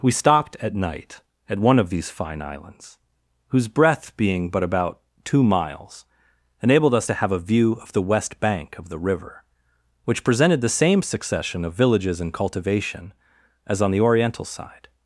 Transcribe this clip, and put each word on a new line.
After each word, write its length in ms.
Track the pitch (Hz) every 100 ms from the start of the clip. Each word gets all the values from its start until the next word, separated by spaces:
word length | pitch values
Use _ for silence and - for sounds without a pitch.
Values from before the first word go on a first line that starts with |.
We 100 | 127
stopped 460 | - 151 151 147 -
at 140 | 113
night 480 | 101 90 76 - - _ _ -
at 120 | 101
one 180 | 110 131
of 140 | 90
these 180 | 90 -
fine 320 | - 80 78
islands, 560 | 73 73 80 - - _ _ _ _ _ _
whose 180 | 131 113
breadth 500 | 143 160 151 - -
being 320 | 104 92 87
but 140 | 95
about 360 | 87 92 87 - _ _
two 200 | - 139
miles, 640 | 120 95 78 71 98 - _ _ _ _ _ _
enabled 320 | 117 147 151
us 120 | 120
to 100 | -
have 160 | 104 104
a 80 | 92
view 340 | 87 117 113
of 200 | 110 -
the 80 | 107
west 380 | 92 107 - -
bank 380 | 107 95 71 -
of 120 | 85
the 100 | 80
river, 440 | 92 90 - - _ _ _ _ _ _
which 180 | - 117
presented 380 | - 120 165 156
the 80 | 117
same 320 | - 160 196
succession 640 | - - - 87 - 90
of 80 | 85
villages 480 | 87 127 110 92 85
and 120 | 85
cultivation 800 | - 98 98 92 101 - 76 92 _ _ _ _ _
as 160 | - 98
on 100 | 101
the 100 | 98
oriental 440 | 113 117 117 -
side. 420 | - - - - - _